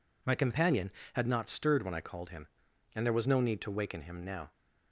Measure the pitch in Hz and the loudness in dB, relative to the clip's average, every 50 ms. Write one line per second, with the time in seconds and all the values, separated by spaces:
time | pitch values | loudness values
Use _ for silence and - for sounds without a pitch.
0 | _ _ _ _ _ 131 127 - 135 123 110 135 165 180 151 101 90 98 - - | _ _ _ _ _ -2 0 2 2 0 2 2 4 4 4 2 0 -2 -8 -14
1 | - - - 123 117 120 127 117 107 - - - - 151 151 135 101 92 87 82 | -20 -4 -2 0 0 2 0 0 0 -2 -4 0 2 2 2 2 2 0 -4 -4
2 | - - - 87 87 85 80 78 76 _ _ _ _ _ _ _ _ _ _ 110 | -6 -8 -8 -8 -8 -8 -10 -12 -12 _ _ _ _ _ _ _ _ _ _ -2
3 | 117 120 113 117 104 127 135 131 123 120 110 - - 107 101 104 104 98 - 85 | 0 2 2 2 4 4 4 4 4 2 0 -2 -4 -4 -2 -2 -4 -4 -6 -10
4 | 73 80 87 87 87 95 95 90 76 - _ _ _ _ _ _ _ _ | -8 -8 -10 -8 -6 -6 -6 -8 -8 -12 _ _ _ _ _ _ _ _